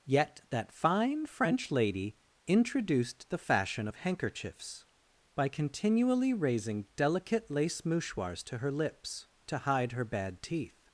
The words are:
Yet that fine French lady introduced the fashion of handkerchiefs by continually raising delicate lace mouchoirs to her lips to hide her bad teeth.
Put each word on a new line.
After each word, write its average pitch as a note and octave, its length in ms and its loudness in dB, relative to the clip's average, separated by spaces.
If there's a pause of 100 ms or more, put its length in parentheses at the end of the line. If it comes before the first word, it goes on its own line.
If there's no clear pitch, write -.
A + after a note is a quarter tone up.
Yet C#3 440 2
that A#2 220 -4
fine B3 540 2
French - 480 0
lady G#2 440 2 (320)
introduced F#3 840 2
the - 80 -4
fashion G#2 500 0
of G#2+ 100 -6
handkerchiefs - 880 -6 (500)
by C#3 120 0
continually A#3+ 880 2
raising A2+ 640 0
delicate F3+ 540 0
lace D3+ 320 -2
mouchoirs A2 640 -2
to B2 140 -8
her C#3 120 -2
lips - 560 -6 (200)
to C#3+ 120 -4
hide B2+ 340 0
her B2 120 -2
bad F#2+ 360 -4
teeth. D#3+ 340 -6 (180)